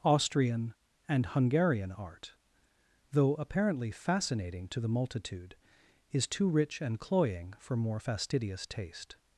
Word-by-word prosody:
Austrian 130 Hz, -7 st, +3 dB, 0.3 s
and 130 Hz, -5 st, +2 dB
Hungarian 135 Hz, -, +3 dB
art, 95 Hz, -3 st, -12 dB, 0.8 s
though 145 Hz, -1 st, +5 dB
apparently 150 Hz, -, 0 dB
fascinating 105 Hz, -, -2 dB
to -, -, -4 dB
the 115 Hz, -, -2 dB
multitude, 110 Hz, -6 st, -4 dB, 0.6 s
is 135 Hz, -4 st, +2 dB
too 200 Hz, -, +1 dB
rich 155 Hz, -3 st, +2 dB
and 110 Hz, -2 st, -3 dB
cloying 100 Hz, -, 0 dB
for 130 Hz, -, -4 dB
more 110 Hz, -1 st, -1 dB
fastidious 110 Hz, -2 st, -3 dB
taste. 90 Hz, -7 st, -10 dB
120 Hz, 120 wpm, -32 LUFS, 105-150 Hz, 0.8 s, though